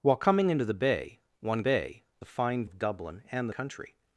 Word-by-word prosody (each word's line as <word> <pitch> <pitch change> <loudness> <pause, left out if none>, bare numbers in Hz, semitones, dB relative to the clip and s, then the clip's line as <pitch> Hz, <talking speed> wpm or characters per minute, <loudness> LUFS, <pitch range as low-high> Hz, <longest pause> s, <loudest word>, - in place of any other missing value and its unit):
While 135 -1 +7
coming 195 +4 +5
into 150 -7 +2
the 110 - 0
bay, 120 +1 0 0.2
one 110 0 -1
bay 130 +4 0 0.2
a - - -15
fine 120 -1 -1
of 100 -3 -16
Dublin 95 -2 -5
and 125 -2 -2
the - - -7
country. 130 +5 -9
120 Hz, 200 wpm, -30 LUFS, 110-135 Hz, 0.2 s, While